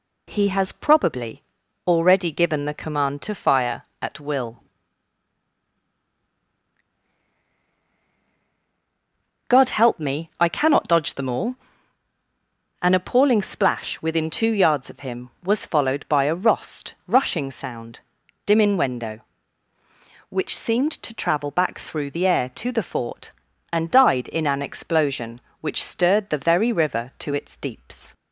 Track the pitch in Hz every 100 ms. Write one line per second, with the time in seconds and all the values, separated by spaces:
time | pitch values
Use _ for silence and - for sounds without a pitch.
0 | _ _ - - 202 190 190 - - 302
1 | 170 131 117 135 _ _ _ _ - 170
2 | 170 185 170 151 170 151 143 151 156 147
3 | 139 143 - - 160 135 123 113 _ _
4 | 117 - 147 143 117 117 _ _ _ _
5 | _ _ _ _ _ _ _ _ _ _
6 | _ _ _ _ _ _ _ _ _ _
7 | _ _ _ _ _ _ _ _ _ _
8 | _ _ _ _ _ _ _ _ _ _
9 | _ _ _ _ _ 247 254 - 180 -
10 | 147 143 165 _ 170 - 311 302 - 170
11 | 151 - 131 123 214 254 _ _ _ _
12 | _ _ _ _ _ _ _ _ 180 185
13 | - 247 285 226 - - 180 117 - -
14 | 160 160 156 - 226 214 170 143 - -
15 | 135 120 123 _ 175 208 - 160 135 139
16 | - 147 139 175 214 147 - - - -
17 | - 233 - 165 135 - 135 117 117 120
18 | _ _ _ _ - 214 208 196 135 123
19 | 113 110 _ _ _ _ _ _ _ _
20 | _ - _ 185 - - - 233 294 -
21 | - 226 185 151 147 156 185 - - 156
22 | 143 160 185 156 127 - 240 233 - 147
23 | 120 - - _ _ _ _ 170 165 262
24 | 233 131 - 160 151 139 143 - - 165
25 | 147 131 117 120 _ _ - - - -
26 | 180 208 196 143 165 175 233 190 156 117
27 | 120 _ - 143 - - 139 110 _ -
28 | - _ _